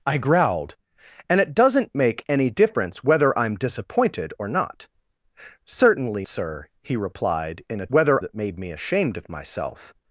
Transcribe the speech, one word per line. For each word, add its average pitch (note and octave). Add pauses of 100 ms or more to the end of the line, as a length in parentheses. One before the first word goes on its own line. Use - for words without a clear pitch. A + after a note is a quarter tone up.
I C#3+
growled; B2+ (540)
"and F3+
it E3+
doesn't B3
make B2
any C3+
difference A2
whether C#3+
I'm A2+
disappointed A2+
or G2+
not." C#3+ (800)
"Certainly B2+
sir!" D#2+ (140)
he B2+
replied E2+
in G#2
a F#2
whether C#3+
that -
made G#2
me F2+
ashamed C#3+
of E2+
myself. D2+ (160)